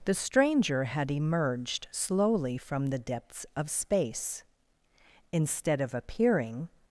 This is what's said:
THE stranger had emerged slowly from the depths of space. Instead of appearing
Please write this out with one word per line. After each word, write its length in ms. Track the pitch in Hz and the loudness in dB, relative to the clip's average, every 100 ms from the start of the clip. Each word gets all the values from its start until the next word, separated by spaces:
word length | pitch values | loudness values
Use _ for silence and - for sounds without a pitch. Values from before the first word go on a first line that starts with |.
THE 80 | - | 0
stranger 680 | 190 - 262 285 302 185 131 | 0 2 4 6 4 2 0
had 260 | 131 151 139 | 0 -2 -2
emerged 760 | 143 156 170 143 123 123 - - | 0 0 2 2 0 -4 -8 -8
slowly 640 | - - 185 208 220 127 127 | -6 0 2 4 2 0 -4
from 320 | - 139 139 | -4 -2 -2
the 80 | 135 | -2
depths 480 | 117 120 _ - - | -4 -6 _ -16 -10
of 140 | - 151 | -8 -4
space. 720 | - - 202 131 107 - - - _ _ _ _ _ - _ _ | -4 0 0 0 -4 -8 -10 -14 _ _ _ _ _ -20 _ _
Instead 480 | 170 151 - - 143 | 0 0 0 0 0
of 140 | 131 | 0
appearing 760 | 123 - - 240 190 113 117 170 _ _ | -4 -6 2 4 4 0 -6 -10 _ _